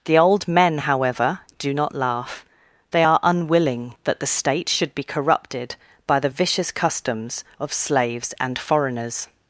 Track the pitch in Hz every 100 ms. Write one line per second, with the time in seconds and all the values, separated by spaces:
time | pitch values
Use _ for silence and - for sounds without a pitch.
0 | - 160 175 202 175 170 180 151 147 135
1 | 127 123 123 190 - _ 143 139 147 139
2 | 127 120 123 - _ _ _ _ _ 170
3 | 160 165 175 175 156 170 156 120 120 -
4 | - - 143 - 143 147 - - 156 -
5 | - 156 143 151 - 127 123 - _ _
6 | - 139 139 135 185 - 170 - 165 -
7 | - 110 117 - - _ 143 - - 139
8 | 120 120 - - 131 127 - 151 135 120
9 | 117 - - _